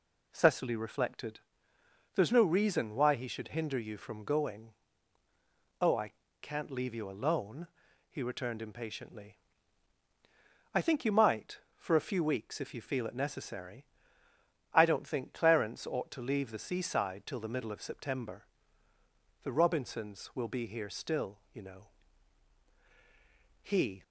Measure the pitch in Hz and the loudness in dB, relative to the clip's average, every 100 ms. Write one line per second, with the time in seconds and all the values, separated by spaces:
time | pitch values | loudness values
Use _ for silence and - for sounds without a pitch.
0 | _ _ _ - 160 - 127 113 110 - | _ _ _ 4 4 6 -4 -2 -4 -2
1 | 127 - 117 110 _ _ _ _ _ _ | -2 -2 -10 -10 _ _ _ _ _ _
2 | _ - 170 240 185 180 208 165 113 107 | _ 2 6 6 6 4 4 0 -2 4
3 | 147 131 120 - - 160 156 131 107 104 | 4 4 -4 -8 -4 -4 -2 -2 -4 -8
4 | - 107 104 151 139 104 113 _ _ _ | -8 -8 -2 0 0 -6 -16 _ _ _
5 | _ _ _ _ _ _ _ _ 180 117 | _ _ _ _ _ _ _ _ 2 2
6 | 107 _ _ _ - 147 - 127 127 113 | -2 _ _ _ -8 -6 -4 -4 -4 -4
7 | 98 98 139 160 101 127 170 _ _ _ | -6 -2 0 0 -2 -12 -14 _ _ _
8 | _ - 123 - 123 110 110 110 113 - | _ -6 -6 -4 -4 -4 -8 -8 -8 -8
9 | - 107 101 _ _ _ _ _ _ _ | -12 -14 -16 _ _ _ _ _ _ _
10 | _ _ _ _ _ _ _ 196 165 320 | _ _ _ _ _ _ _ 0 2 2
11 | 220 202 202 110 - - _ _ - 160 | 4 6 6 4 -6 -18 _ _ 2 2
12 | - 190 156 127 - - 131 123 - 135 | 4 0 2 0 -2 -8 -8 -8 -4 -2
13 | 113 123 139 - - 101 90 107 _ _ | -2 -2 -4 -4 -8 -10 -10 -16 _ _
14 | _ _ _ _ _ _ _ 156 165 151 | _ _ _ _ _ _ _ 6 6 4
15 | 127 143 131 - 165 160 110 131 - 127 | 0 -6 -6 4 6 6 4 -4 -4 -4
16 | - - 123 139 127 110 - 180 175 113 | -4 -6 -2 -2 -2 -8 -4 -4 0 0
17 | 98 95 - 127 107 127 110 104 - - | -2 -4 -8 -6 -4 -4 -4 -8 -8 -8
18 | 147 131 113 98 _ _ _ _ _ _ | -4 -4 -6 -10 _ _ _ _ _ _
19 | _ _ _ _ - 123 170 165 120 - | _ _ _ _ -4 4 4 2 -2 -8
20 | 104 101 - - 117 127 113 113 101 - | -8 -12 -8 -4 -2 -2 -4 -6 -8 -8
21 | - 156 104 101 _ 117 95 92 104 _ | -4 -2 -2 -8 _ -14 -12 -14 -20 _
22 | _ _ _ _ _ _ _ _ _ _ | _ _ _ _ _ _ _ _ _ _
23 | _ _ _ _ _ _ - 202 123 95 | _ _ _ _ _ _ -2 0 0 -4
24 | - | -16